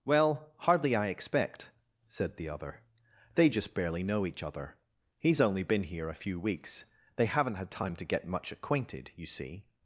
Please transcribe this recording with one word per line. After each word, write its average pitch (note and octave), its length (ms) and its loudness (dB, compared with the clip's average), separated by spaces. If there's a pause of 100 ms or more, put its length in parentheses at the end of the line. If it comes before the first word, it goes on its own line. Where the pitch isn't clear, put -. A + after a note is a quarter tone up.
"Well, D3+ 540 2
hardly D3+ 380 4
I G#2 120 2
expect," - 640 -2 (360)
said - 300 -4
the D#2+ 120 -6
other. D2 320 -8 (540)
"They E3 140 8
just - 240 0
barely F2 300 0
know G2+ 220 0
each E2 160 -4
other: C#2+ 360 -8 (400)
he's D#3+ 220 4
only G2 240 4
been G2+ 200 2
here D#2+ 260 -6
a D#2+ 60 -6
few F#2 240 -4
weeks; F2+ 460 -2 (300)
they A#2 120 4
haven't B2+ 280 0
had F#2+ 140 -8
time E2+ 280 -4
to F2 80 -8
get - 220 -2
much F2+ 240 -4
acquainted, A#2 640 -4
you E2+ 100 -10
see." D#2 420 -4 (180)